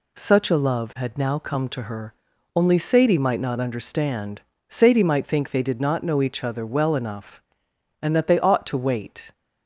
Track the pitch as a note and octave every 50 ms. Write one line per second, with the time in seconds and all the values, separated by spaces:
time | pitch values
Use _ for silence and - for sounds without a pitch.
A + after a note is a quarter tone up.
0 | _ _ _ - - - G3+ G#3 - - F3 D3+ C#3 C3+ B2+ A#2 A#2 A2+ - B2
1 | B2+ A#2+ - C#3 C#3 C3+ C#3 D3+ - - D3 C3+ C3+ B2 - C3 A2+ G#2 A#2 A2
2 | A2 G#2+ _ _ _ _ _ _ _ _ _ F3 F3 F3+ F3+ F3 - - - B3
3 | B3+ A#3+ F#3+ C#3+ C3+ B2+ B2 F#2+ C3 B2+ A#2+ A#2+ B2+ B2 A2+ A#2+ - - - D#3+
4 | D3 D3 B2+ A2 G#2 G#2 G#2 - _ _ _ _ _ _ - - A#3 A#3+ B3 A#3
5 | G3 E3+ D3 C#3+ C3 - - D3 C#3 - - C3 B2 C3 B2+ A2+ C#3 C#3+ D#3+ -
6 | - E3 D#3 C#3 C#3 C3 - - - A#2+ A2 A#2 A2+ A2 A#2+ D3 D#3 D#3+ D#3 C3+
7 | A#2+ A2 G#2 G2+ - - - - _ _ _ _ _ _ _ _ _ _ _ _
8 | - D#3 D#3 D#3+ D3+ - F3 F3+ - F#3+ G3 - - - - C3 B2 C3+ B2+ A2
9 | G2 - _ - - - _ _ _ _ _ _ _